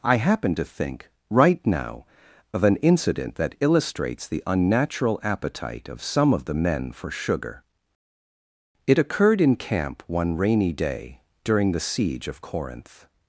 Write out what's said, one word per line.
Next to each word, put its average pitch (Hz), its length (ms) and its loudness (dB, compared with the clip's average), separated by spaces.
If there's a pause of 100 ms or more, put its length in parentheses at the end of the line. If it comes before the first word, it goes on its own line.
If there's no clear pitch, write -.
I 123 140 2
happen 120 380 0
to 80 100 -2
think, 69 460 -8 (200)
right 156 360 4
now, 62 400 -2 (480)
of 92 100 2
an 101 140 6
incident 85 580 2
that 78 240 -4
illustrates 139 640 -2
the - 200 -6
unnatural 107 760 0
appetite 71 680 -6
of 60 140 -12
some 143 320 2
of 69 120 -2
the 76 80 -4
men 76 380 -2
for 80 180 -12
sugar. 64 540 -6 (1200)
It 131 120 6
occurred 202 420 2
in 139 160 4
camp 76 520 -6
one 85 280 0
rainy 98 360 2
day 65 480 -6 (240)
during 101 280 2
the 85 80 -2
siege 76 480 -4
of - 160 -12
Corinth. 64 680 -10 (220)